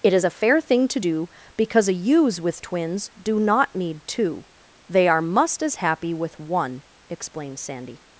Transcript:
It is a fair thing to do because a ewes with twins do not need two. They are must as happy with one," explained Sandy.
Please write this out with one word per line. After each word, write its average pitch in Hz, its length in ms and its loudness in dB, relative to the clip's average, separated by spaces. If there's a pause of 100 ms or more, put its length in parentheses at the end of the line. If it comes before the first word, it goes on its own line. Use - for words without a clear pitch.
It 190 100 4
is 185 120 4
a 175 60 2
fair 254 300 2
thing 254 280 2
to 254 120 -4
do 170 320 -2 (260)
because 220 320 2
a 190 60 2
ewes 220 460 2
with 165 220 -4
twins 175 500 -6 (100)
do 214 180 0
not 214 340 2
need 165 320 -6
two. - 380 -2 (460)
They 180 180 4
are 160 140 4
must 208 400 0
as 311 140 -4
happy 165 380 -2
with 160 240 -6
one," 151 440 -4 (280)
explained 143 500 -12
Sandy. 123 420 -12 (180)